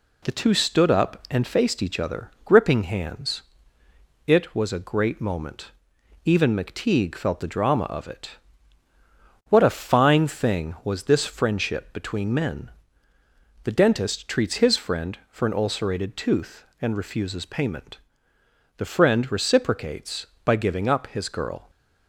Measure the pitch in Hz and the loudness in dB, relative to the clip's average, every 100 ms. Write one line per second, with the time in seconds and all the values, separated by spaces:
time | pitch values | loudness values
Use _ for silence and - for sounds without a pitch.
0 | _ _ - - 226 202 - - 165 98 | _ _ -8 -2 0 2 2 2 4 4
1 | - - - 123 123 - 247 - 90 - | 2 -4 -4 -2 0 0 0 -2 -4 -4
2 | 82 - - _ - 202 226 123 87 104 | -6 -8 -12 _ 4 6 6 0 0 -4
3 | 80 - 143 - _ _ _ _ _ _ | -6 -8 -10 -10 _ _ _ _ _ _
4 | _ _ - 165 175 113 107 90 - 107 | _ _ 2 2 2 -4 -4 -4 -4 0
5 | 110 117 107 87 76 - - _ _ _ | 0 -2 -4 -4 -8 -12 -20 _ _ _
6 | _ - - 170 139 104 90 - - 160 | _ -6 2 4 4 2 -4 -4 0 2
7 | 92 - 104 87 87 - 110 147 67 82 | 0 -2 -4 -4 -6 -2 0 0 -2 -8
8 | - - - - _ _ _ _ _ _ | -10 -14 -16 -20 _ _ _ _ _ _
9 | _ _ _ _ _ 214 185 - - 123 | _ _ _ _ _ 6 6 0 0 4
10 | 135 151 156 - 123 92 80 82 104 95 | 6 4 2 0 0 0 -4 -8 -6 -6
11 | - 147 - - 117 101 - - - - | 2 2 0 -2 -2 0 -4 -6 -8 -12
12 | - 107 101 127 156 73 127 - _ _ | -6 -4 -2 -2 -2 -6 -14 -20 _ _
13 | _ _ _ _ _ _ - 113 214 214 | _ _ _ _ _ _ -4 4 4 4
14 | 95 - - - 107 - 240 220 - 85 | -2 -6 -6 -2 -2 2 2 2 -2 -4
15 | 85 - _ - 113 104 107 - 101 92 | -4 -10 _ -4 -2 0 -2 -2 -4 -2
16 | 98 - - 123 - - _ _ 117 104 | -6 -4 0 0 -2 -18 _ _ -4 -4
17 | - 113 95 98 - - 131 80 - - | -4 -6 -4 -6 -8 -4 -4 -6 -14 -20
18 | _ _ _ _ _ _ _ _ 104 - | _ _ _ _ _ _ _ _ -6 4
19 | 160 113 123 - - 254 254 - 78 76 | 4 4 0 -4 2 2 2 -4 -6 -10
20 | - - - _ - 113 104 90 104 139 | -12 -14 -14 _ 0 2 0 0 0 -2
21 | - - 92 - 64 50 - _ _ _ | -2 -10 -8 -8 -8 -8 -16 _ _ _